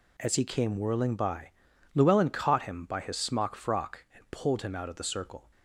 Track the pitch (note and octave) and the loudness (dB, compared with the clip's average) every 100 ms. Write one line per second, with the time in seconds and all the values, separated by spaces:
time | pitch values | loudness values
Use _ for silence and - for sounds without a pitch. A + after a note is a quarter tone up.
0 | _ - A#2+ - A#2+ - A#2 G2+ G#2+ A#2 | _ -6 -2 0 0 0 0 0 0 2
1 | B2 G#2+ G2+ E2+ D#2+ _ _ _ - C#3+ | 0 2 -2 -2 -12 _ _ _ -4 4
2 | C#3+ G#3 D#3+ - - C#3+ - F2 F2 F#2+ | 6 6 4 2 2 2 0 -10 -6 -6
3 | - - - A#2+ G#2 - - G#2+ - - | -6 -6 -2 0 0 -2 -2 -2 -2 -12
4 | _ - _ - D3 B2 G#2+ F#2 F2 E2 | _ -20 _ -4 -2 0 -2 -6 -8 -8
5 | - G2+ F2+ - _ _ | -6 -6 -8 -14 _ _